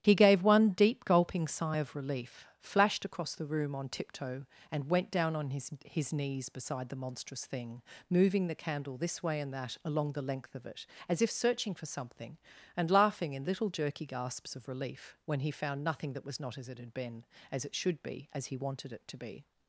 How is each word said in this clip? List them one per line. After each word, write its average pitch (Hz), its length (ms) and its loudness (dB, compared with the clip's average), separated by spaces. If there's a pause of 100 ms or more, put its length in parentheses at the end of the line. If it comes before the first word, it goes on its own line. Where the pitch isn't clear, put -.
He 208 120 8
gave 202 260 8
one 214 300 8
deep 208 340 4
gulping 175 420 4
sigh 156 300 -4
of 151 180 -2
relief, 135 540 -6 (100)
flashed - 460 4
across - 300 -6
the 165 100 -8
room 147 320 -2
on 135 140 -6
tiptoe, 131 560 -8 (260)
and 143 180 -2
went 180 200 2
down 165 260 0
on 147 140 -2
his 139 200 -6 (140)
his - 300 -2
knees 139 340 -4
beside 127 400 -6
the 131 80 -6
monstrous 127 500 -8
thing, 120 360 -8 (280)
moving 185 380 6
the 160 80 -4
candle 143 400 -6
this 160 260 -4
way 156 200 0
and 139 100 -6
that 131 320 -6
along 147 300 0
the 147 80 -4
length 135 340 -6
of 123 100 -10
it, - 200 -12 (240)
as 170 100 2
if 226 100 4
searching 233 440 0
for - 120 -10
something, 123 520 -10 (400)
and 165 120 0
laughing 196 440 4
in 135 100 -4
little 190 240 -2
jerky 151 380 -2
gasps 127 500 -6
of 127 140 -12
relief 131 560 -8
when 147 160 0
he 147 100 0
found 143 320 -4
nothing 151 300 -4
that 127 120 -8
was 143 140 -8
not 131 180 -6
as 123 120 -12
it 123 80 -12
had 120 160 -14
been 117 320 -8 (260)
as 135 140 -4
it - 100 -10
should 175 260 -2
be 131 300 -8
as 135 140 -6
he 131 100 -6
wanted 135 380 -6
it - 120 -14
to - 120 -14
be. 127 260 -12 (240)